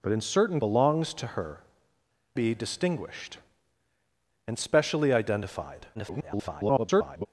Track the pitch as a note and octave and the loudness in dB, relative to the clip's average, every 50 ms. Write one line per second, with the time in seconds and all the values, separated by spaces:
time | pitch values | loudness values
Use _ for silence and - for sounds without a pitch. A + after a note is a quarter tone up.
0 | - F#2+ G#2+ A2 - - - F#3+ G#3+ A#3 F3+ D3 A#2 G#2 G#2+ A#2+ C3+ D3 D3+ E3 | 2 0 0 0 0 2 2 4 4 4 2 0 0 4 4 6 6 6 4 2
1 | D#3+ - - - - - - - F2+ D#2 D2 - - _ _ _ _ _ _ _ | 0 -2 -4 -8 -8 -6 -4 -6 -6 -6 -8 -14 -18 _ _ _ _ _ _ _
2 | _ _ _ _ _ _ _ B2+ A#2 A2+ A#2 A2+ A#2 - - - F3+ F3+ E3+ A#2+ | _ _ _ _ _ _ _ 0 0 0 0 0 -4 -6 -2 0 0 0 0 -2
3 | E2+ - - - - - - - _ _ _ _ _ _ _ _ _ _ _ _ | -6 -10 -12 -14 -14 -14 -16 -18 _ _ _ _ _ _ _ _ _ _ _ _
4 | _ _ _ _ _ _ _ _ _ - A#2 - - - - D3+ D3+ - - D3+ | _ _ _ _ _ _ _ _ _ -8 -6 -6 -2 4 4 4 4 4 0 2
5 | D3+ C#3 B2+ A#2 G#2+ G#2+ G#2 G#2 G2+ F#2+ - - E2 D2 C#2 - - - _ - | 4 4 4 4 2 2 -2 -2 -2 -6 -8 -8 -8 -8 -12 -16 -20 -14 _ -10
6 | G2+ - F#2 - - - - G2+ - - - - G2 G#2+ C#3 B2+ A2+ - F#3 G3 | -10 -8 -8 -8 -8 -6 -6 -6 -6 -6 -6 -2 2 2 2 2 2 2 2 2
7 | - C#3 C#3 D#3+ F#3+ _ | 2 0 -8 -10 -10 _